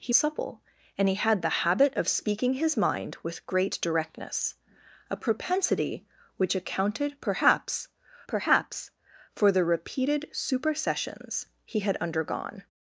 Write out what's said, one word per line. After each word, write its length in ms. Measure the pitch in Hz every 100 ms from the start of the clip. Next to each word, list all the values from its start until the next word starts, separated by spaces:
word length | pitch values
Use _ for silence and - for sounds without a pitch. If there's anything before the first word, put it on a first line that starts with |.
He 120 | -
supple, 480 | 240 302 302 - 220 _ _ _ -
and 100 | 196
he 100 | 190
had 260 | 220 208
the 180 | 214 -
habit 340 | 170 202 277
of 140 | - 170
speaking 460 | - - 208 254
his 240 | 262 311 247
mind 400 | 180 - 98 -
with 220 | 165 170
great 340 | - 185 196 -
directness, 720 | 170 165 156 - - - - - _ - - - _
a 60 | 202
propensity 920 | - 220 - 381 - 170 147 110 _ _ - _
which 160 | 190
accounted, 680 | 190 - - 202 208 285 285
perhaps 680 | - 185 294 - - - - _ _ - -
perhaps, 640 | 208 320 233 - - - _ _ - -
for 180 | - 202
the 120 | 185
repeated 640 | 170 165 - - 262 294 294
supersessions 1120 | - - 254 311 294 - 151 - - - - - _
he 160 | - 214
had 160 | 190 -
undergone. 600 | 170 160 156 - - 196 - _